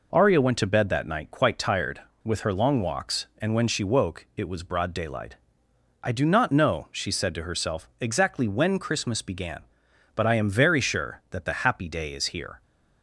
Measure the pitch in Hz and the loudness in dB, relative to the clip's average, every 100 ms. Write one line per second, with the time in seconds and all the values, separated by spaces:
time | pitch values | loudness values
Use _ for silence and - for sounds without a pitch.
0 | _ 156 202 170 127 120 101 107 101 80 | _ 4 6 6 4 2 2 2 2 0
1 | 57 80 - - 123 - - 95 67 - | -2 -6 -8 0 0 2 -2 0 -2 -6
2 | - _ 110 107 110 92 127 139 87 67 | -16 _ -4 -2 -2 2 2 2 0 -4
3 | - - - _ 107 113 117 - 98 131 | -4 -6 -6 _ -2 0 0 0 0 2
4 | 92 - - - 90 90 82 90 87 87 | 0 -4 -12 -8 -6 -6 -4 -2 -2 -4
5 | 80 64 55 - _ _ _ _ _ _ | -8 -8 -12 -16 _ _ _ _ _ _
6 | - 120 151 202 254 139 147 82 - - | -4 0 4 4 4 4 4 0 -6 -8
7 | 104 - 95 80 87 85 87 80 - _ | -6 -2 -2 -4 -6 -4 -4 -6 -10 _
8 | 120 117 190 - 113 101 175 190 - 156 | -4 0 0 0 -2 0 0 0 -2 -4
9 | - 110 - 92 87 76 _ _ _ _ | -2 -6 -6 -8 -8 -10 _ _ _ _
10 | _ - 110 113 107 101 156 156 - 90 | _ 0 2 4 2 4 4 4 0 -2
11 | 64 - _ 90 82 - 127 - 87 82 | -6 -12 _ -8 -6 0 -2 -2 -6 -6
12 | 76 69 - 87 53 50 _ _ _ _ | -6 -6 -6 -6 -10 -14 _ _ _ _